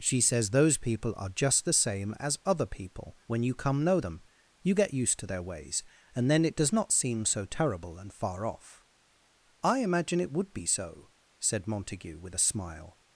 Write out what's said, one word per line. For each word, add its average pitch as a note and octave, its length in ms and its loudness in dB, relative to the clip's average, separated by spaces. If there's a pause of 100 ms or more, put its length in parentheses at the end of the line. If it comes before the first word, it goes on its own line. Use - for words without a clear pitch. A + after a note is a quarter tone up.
She - 180 2
says A#2 300 4
those C#3+ 300 4
people A2+ 360 -2
are G2 140 -8
just C3 340 2
the E3+ 100 0
same G2+ 460 0
as D3 240 -2
other E3 220 2
people, - 500 -10 (120)
when A#2 160 0
you B2+ 100 2
come C#3 300 0
know F3+ 160 4
them; F2 260 -4 (380)
you F#3 140 2
get G3 180 2
used B2+ 280 0
to G2 60 -10
their F#2 140 -4
ways, E2+ 420 -8 (320)
and B2 140 2
then D#3+ 160 6
it D#3 100 0
does D3 160 4
not A3 220 0
seem A2+ 320 0
so G2+ 220 -2
terrible F2 500 -2
and F#2+ 160 -14
far F#2 320 -4
off." - 400 -10 (800)
"I A3 160 4
imagine F3 420 2
it F3 100 -2
would F#3 220 -2
be E2+ 140 -6
so," E2+ 420 -4 (300)
said G#2 280 0
Montague, F#2 520 -6
with F2+ 160 -14
a F#2 40 -2
smile. E2 600 -4 (160)